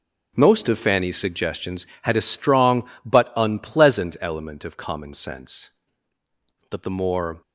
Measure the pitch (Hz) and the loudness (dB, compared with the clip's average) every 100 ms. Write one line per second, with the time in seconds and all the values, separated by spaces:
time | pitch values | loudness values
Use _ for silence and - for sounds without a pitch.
0 | _ _ _ - 151 214 - 107 107 98 | _ _ _ 4 4 6 2 0 0 0
1 | 90 87 98 87 85 78 - 90 - - | -2 -4 -6 -4 -6 -6 -10 -10 -12 -8
2 | 113 110 - - - 135 127 123 113 - | -2 -2 -2 -4 2 4 4 2 -4 -18
3 | 113 123 120 117 110 107 - 156 151 113 | 2 2 4 -2 -2 -2 -4 6 6 6
4 | 87 - 87 80 78 73 82 - - 78 | -6 -6 -8 -6 -10 -12 -14 -12 -10 -8
5 | 73 73 - 67 64 - - _ _ _ | -8 -8 -8 -10 -14 -16 -16 _ _ _
6 | _ _ _ _ _ _ _ 95 95 92 | _ _ _ _ _ _ _ -10 -8 -4
7 | 92 90 85 82 _ | -2 -2 -4 -8 _